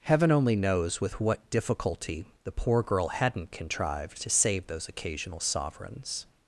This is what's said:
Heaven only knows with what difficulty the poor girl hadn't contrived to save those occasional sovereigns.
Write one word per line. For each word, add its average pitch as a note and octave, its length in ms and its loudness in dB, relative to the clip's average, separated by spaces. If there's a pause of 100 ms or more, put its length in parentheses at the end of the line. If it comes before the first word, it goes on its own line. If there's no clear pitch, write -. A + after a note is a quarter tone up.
Heaven D#3 300 4
only C3 240 6
knows F#2+ 480 2
with - 180 -4
what A2 320 0
difficulty E2+ 720 -2 (200)
the - 80 -8
poor A#2 300 2
girl F#2 260 2
hadn't A#2+ 420 -2
contrived D#2 680 -4
to - 80 -8
save G2 380 2
those E2 200 -8
occasional E2 540 -8
sovereigns. - 840 -6 (220)